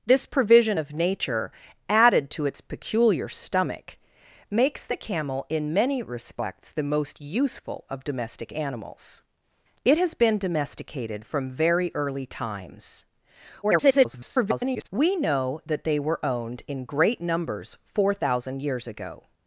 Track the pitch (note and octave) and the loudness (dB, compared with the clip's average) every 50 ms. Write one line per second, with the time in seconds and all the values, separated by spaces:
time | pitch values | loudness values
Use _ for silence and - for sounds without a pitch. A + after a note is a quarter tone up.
0 | _ A3 B3 C4+ - - - C#4+ A#3 G3 A#3 A#3+ A3+ A3 G#3 E3+ D3 C3+ D3 D3+ | _ 4 4 4 4 0 0 -2 6 8 8 6 8 4 0 -2 -2 -4 -2 0
1 | E3+ F#3 F#3+ - - - A#2+ A2 G#2+ - - - - - - _ _ - G#3 A3 | 0 0 0 -2 -4 -2 -2 -2 -2 -4 -8 -16 -20 -20 -20 _ _ 0 2 6
2 | A#3 A#3+ G#3 D#3+ C#3 C3+ - - D3 C#3 - - _ _ - C3 - - - A3 | 6 6 6 4 2 0 -4 -2 -2 -2 -2 -4 _ _ -12 -10 -8 -2 2 4
3 | A#3+ A3+ F#3 C3+ G2+ - - - - - - F#3 F#3 C#3 F2+ - _ - - _ | 4 4 4 2 -2 -4 -6 -6 -6 0 0 0 0 0 -2 -6 _ -20 -20 _
4 | _ _ _ _ _ - - - - _ G3+ A3 B3+ D4 - - - - A#3+ - | _ _ _ _ _ -20 -20 -20 -10 _ 2 2 2 2 2 -4 -6 -6 -6 -6
5 | - - G#3 D#3+ D3+ C#3 C3 C3 - _ D#3 D#3 D3+ D3+ D#3 F#3 A#3 C#4 C#4 B3+ | -4 -6 -4 -4 -2 -2 -4 -4 -4 _ -2 -2 -2 0 2 2 2 2 0 -4
6 | G#3+ - B2 A2+ - - - - A2+ G2 - _ - - - D#3+ C#3+ C#3+ D3 D3+ | -4 -6 -6 -6 -6 -6 -6 -4 -6 -6 -6 _ -14 -6 -4 -4 -2 0 0 0
7 | D3 - - - D3 C#3+ D#3 A#3 C#4+ C4 - - _ - G#2+ - _ _ C3+ C3 | -2 -2 -8 -12 -12 -6 -2 0 0 0 -2 -4 _ -8 -10 -10 _ _ -10 -8
8 | - - C3+ B2+ A#2 A2 - - A2+ - - D3+ D3+ C#3 C3+ A#2 F#2+ E2+ - - | -6 -6 -4 -4 -4 -6 -6 -10 -10 -8 -6 -6 -4 -4 -4 -6 -10 -12 -8 -6
9 | - - - - _ _ _ _ _ _ _ _ _ _ _ _ _ A#3+ D4+ E4 | -4 -4 -4 -6 _ _ _ _ _ _ _ _ _ _ _ _ _ 4 4 4
10 | F#4 E4 - _ A#3 A3+ G#3+ G3 G3+ F3+ E3+ D#3 C#3+ - - - C#3+ - - D3 | 4 0 2 _ 2 2 2 0 0 0 0 0 -2 -2 -6 -10 -10 -8 -6 -6
11 | A#2 A2 G#2+ G#2 A2 - - C#3+ C3 C3 B2+ C3 D#3+ E3+ E3+ F3 F3+ F3 - D3 | -6 -4 -6 -8 -8 -6 -4 -4 -4 -4 -2 0 2 2 2 2 0 -2 -2 -2
12 | D3 C#3 C3+ C#3 C3+ - - - B2+ A2+ G#2 G2 F#2 D#2 - G#2+ - - - - | -2 -2 -4 -6 -8 -8 -6 -6 -6 -6 -6 -8 -10 -12 -12 -6 -4 -4 -4 -4
13 | - _ _ _ _ _ _ - - - - - - G#3 A#3+ B3+ - C#4+ C4 C#4 | -6 _ _ _ _ _ _ -20 -20 -20 -18 -4 2 2 2 6 6 6 6 6
14 | B3+ - - A#2+ - - - C4 G#3+ F#3+ - B2+ B3 C4+ B3+ - - - - G#3+ | 4 4 2 -10 -10 -2 0 0 2 2 0 -2 0 -2 -2 -4 -6 -6 -2 0
15 | D4+ F4+ G4 F#4 C4 E3+ C#3+ C3+ C3 B2+ C#3 D#3+ _ D#3 D#3 D3 _ D#3+ D3+ D3 | 2 2 2 0 0 2 2 2 0 -2 -4 -6 _ -4 -4 -2 _ 0 0 0
16 | C#3+ D3+ E3 - - C#3+ B2 A#2+ A#2 A2+ B2 B2 - - C#3 C3+ B2+ B2 C#3+ C#3 | 0 -2 -2 0 0 -2 -2 -2 -2 -6 -8 -8 -8 -6 -6 -6 -6 -4 2 2
17 | D#3+ G3+ B3+ - F3 E3+ E3 E3+ E3+ C#3 A2 G2 F2+ - - _ _ _ _ - | 4 2 2 0 -2 0 0 0 0 -2 -4 -6 -6 -10 -12 _ _ _ _ 2
18 | F#3+ G3 G3+ - D3 C3+ B2+ B2 A#2+ C3 C3+ C3+ C#3 C#3+ C3 B2 - B2 G#2+ - | 2 2 2 0 0 0 0 0 0 -4 -6 -4 -2 -2 -2 -2 -4 -8 -8 -8
19 | G2 F2 D#2+ - _ _ _ _ _ | -8 -10 -10 -12 _ _ _ _ _